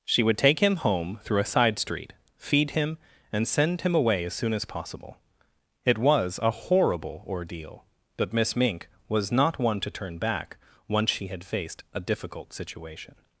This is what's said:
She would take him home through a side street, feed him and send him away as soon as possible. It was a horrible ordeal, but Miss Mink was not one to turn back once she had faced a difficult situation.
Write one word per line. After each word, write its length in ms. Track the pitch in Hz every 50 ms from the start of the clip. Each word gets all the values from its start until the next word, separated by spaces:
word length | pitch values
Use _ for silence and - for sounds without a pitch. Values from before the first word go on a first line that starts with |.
| _
She 180 | - - - 110
would 140 | 110 110
take 220 | - - 139 156 -
him 180 | 202 202 196
home 420 | 170 - 113 98 87 82 87 101 104 -
through 160 | - 110 101
a 60 | 101
side 340 | - - 139 120 117 104 -
street, 340 | - - 85 78 76 - - _ _ _ _
feed 340 | _ - - 147 143 151 147
him 260 | - 156 147 151 160 - _ _ _ _ _ _
and 160 | - 107 110
send 340 | - - - 147 165 180 175
him 140 | - 180 175
away 280 | 165 127 113 104 90 85
as 100 | 87 -
soon 200 | - - 113 110
as 120 | 107 -
possible. 540 | - - 87 78 - - - - - - _ _ _ _ _ _ _ _ _ _ _ _ _ _
It 120 | 123 117
was 420 | 107 117 139 151 123 92 92 - -
a 100 | 113 113
horrible 720 | 110 - - - 185 190 180 120 90 82 78 76 73 78 -
ordeal, 580 | - 98 87 87 82 90 82 78 78 - - _ _ _ _ _ _ _
but 160 | - 107 98 113
Miss 220 | 117 110 - -
Mink 340 | 123 127 117 90 - - - _ _ _ _
was 220 | 110 107 101 98
not 280 | 117 131 139 160 - -
one 200 | 123 113 107 101
to 100 | - 104
turn 260 | - - 104 87 85
back 400 | 85 110 113 107 90 - - - _ _ _ _ _ _
once 220 | - 104 107 110 -
she 180 | - - 101
had 160 | 92 98 87 90
faced 400 | - - 101 82 78 - - - _ _
a 60 | 104
difficult 540 | 90 - 107 - - 87 - 85 78 _ -
situation. 640 | - 87 - - 85 80 80 80 - - - - _ _ _ _ _